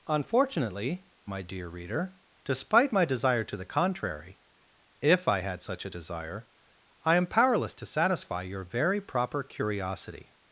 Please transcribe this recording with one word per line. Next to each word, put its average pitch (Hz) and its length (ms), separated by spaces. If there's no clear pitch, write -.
Unfortunately, 151 960
my 98 160
dear 90 260
reader, 90 520
despite 226 500
my 196 120
desire 127 400
to - 120
the 92 100
contrary, 104 720
if 170 260
I 98 120
had 92 220
such 92 220
a 98 60
desire, 85 600
I 165 120
am 180 100
powerless 214 500
to 110 100
satisfy 151 580
your 95 200
very 165 380
proper 127 420
curiosity. 95 920